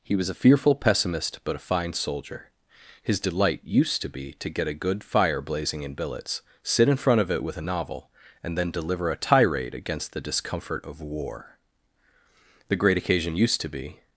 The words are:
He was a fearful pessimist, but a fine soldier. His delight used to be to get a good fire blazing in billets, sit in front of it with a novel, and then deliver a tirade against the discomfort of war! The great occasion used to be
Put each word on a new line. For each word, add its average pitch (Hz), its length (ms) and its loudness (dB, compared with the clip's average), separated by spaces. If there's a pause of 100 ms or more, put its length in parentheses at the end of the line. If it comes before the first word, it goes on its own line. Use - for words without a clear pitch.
He 101 120 0
was 92 140 0
a 90 60 -4
fearful 139 400 6
pessimist, 90 680 0
but 78 120 -2
a - 140 -16
fine 87 240 0
soldier. - 560 -8 (540)
His 101 160 0
delight 90 440 0
used 110 380 2
to - 80 -6
be 67 240 -10
to - 160 -8
get 80 180 -2
a 76 60 -4
good 92 300 -4
fire 82 380 0
blazing 73 420 -4
in 71 100 -8
billets, - 480 -8 (220)
sit - 260 4
in 139 80 4
front 120 240 4
of 90 100 0
it 82 120 0
with 80 140 -6
a 82 100 -6
novel, 85 460 -6 (320)
and 82 140 -4
then 87 140 0
deliver 85 400 -2
a 78 60 -2
tirade 78 580 2
against - 380 -6
the 90 80 -6
discomfort - 640 -6
of 78 160 -12
war! 73 580 -8 (1080)
The 101 80 2
great 92 220 4
occasion 85 360 0
used 107 280 2
to 80 60 -6
be 67 280 -10 (220)